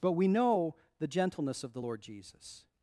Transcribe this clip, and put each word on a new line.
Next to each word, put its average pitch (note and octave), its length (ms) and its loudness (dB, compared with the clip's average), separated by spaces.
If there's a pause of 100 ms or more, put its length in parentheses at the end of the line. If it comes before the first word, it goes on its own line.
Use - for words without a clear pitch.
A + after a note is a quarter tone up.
But F3+ 120 2
we F3+ 140 4
know G3+ 480 2 (220)
the D#3 100 -4
gentleness D#3 560 -2
of B2 100 -12
the B2+ 80 -8
Lord A#2+ 220 -6
Jesus. - 680 -18 (140)